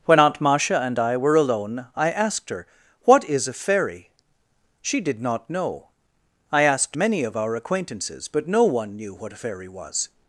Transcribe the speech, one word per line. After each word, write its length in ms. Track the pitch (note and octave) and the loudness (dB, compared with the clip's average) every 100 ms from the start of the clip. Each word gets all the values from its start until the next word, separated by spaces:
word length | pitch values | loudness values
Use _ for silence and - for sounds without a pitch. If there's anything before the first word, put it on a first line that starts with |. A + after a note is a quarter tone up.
When 140 | - D#3+ | 6 6
Aunt 240 | D3 - | 6 4
Masha 380 | D3 C#3+ - F3 | 0 2 0 -2
and 160 | B2+ A#2+ | -2 0
I 200 | A#2 B2+ | 0 0
were 180 | C#3 | 2
alone 520 | D#3 C#3 A2 G#2 A#2+ B2+ - | 4 2 -2 -4 -10 -10 -4
I 160 | D#3 | -2
asked 380 | E3+ A3 - - | 0 -4 -4 -8
her, 160 | F#2+ - _ _ _ | -10 -10 _ _ _
"What 220 | - C4+ | 6 6
is 240 | - C#3 A#2 | 6 -2 -2
a 40 | |
fairy?" 600 | - - G3 B2+ F2 _ _ _ _ _ _ _ _ | -6 -2 0 0 -6 _ _ _ _ _ _ _ _
She 200 | - C#4 | -6 -4
did 200 | D#3+ A2+ | -2 -4
not 300 | B2 A2+ - | -4 -4 -6
know. 380 | F3 D#3 D2 _ _ _ _ _ _ _ | -6 -4 -6 _ _ _ _ _ _ _
I 100 | D3 | 4
asked 340 | D3 C3+ - | 4 2 -2
many 300 | C#3+ A3 G3+ | -2 0 0
of 100 | A2+ | -2
our 220 | G#2+ A2 A#2 | -2 -2 -4
acquaintances 720 | - F#3+ F3 A2 - - - | -4 -4 -4 -8 -10 -10 -6
but 180 | D3+ D#3 | -4 0
no 180 | G#3+ | 2
one 340 | A3+ A#2+ G#2 G#2 | 2 2 -4 -10
knew 160 | G#2+ | -12
what 180 | F#2+ A2 | -10 -14
a 80 | G#2 | -8
fairy 300 | A#2+ F#2 F#2 | -8 -8 -12
was. 400 | F#2 D2+ - - _ | -14 -8 -6 -8 _